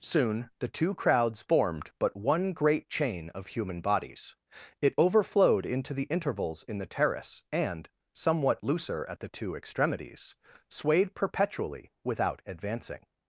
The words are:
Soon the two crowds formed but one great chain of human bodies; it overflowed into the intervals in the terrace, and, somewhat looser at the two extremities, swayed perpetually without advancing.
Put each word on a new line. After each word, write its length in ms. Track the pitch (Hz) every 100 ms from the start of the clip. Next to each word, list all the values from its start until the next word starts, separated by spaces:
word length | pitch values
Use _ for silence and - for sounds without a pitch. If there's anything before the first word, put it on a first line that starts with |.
Soon 460 | - 156 117 110 117 _
the 100 | 117
two 280 | - 175
crowds 480 | 185 175 131 117 110
formed 500 | - 160 98 80 - _
but 160 | 104 101
one 380 | 110 165 190
great 340 | 175 151 151 _
chain 420 | - 139 90 80
of 160 | - 98
human 340 | 113 95 87
bodies; 520 | 95 101 67 - - - _ - - _
it 120 | 143 -
overflowed 680 | 180 214 - 202 175 107 90
into 280 | 127 131
the 140 | 135 135
intervals 560 | 170 165 101 85 80 -
in 80 | 104
the 80 | 95
terrace, 580 | - 147 - - - _
and, 380 | 165 131 82 - _ _
somewhat 500 | - - 165 135 -
looser 420 | 110 165 - 82 76
at 100 | 92
the 80 | 98
two 300 | - 104 76
extremities, 800 | - - 156 98 65 - - - _ - _
swayed 460 | - 147 165 196 -
perpetually 760 | 190 - 202 - 87 69 - _ 123
without 360 | 117 95 - -
advancing. 560 | 87 101 117 - 71 _ _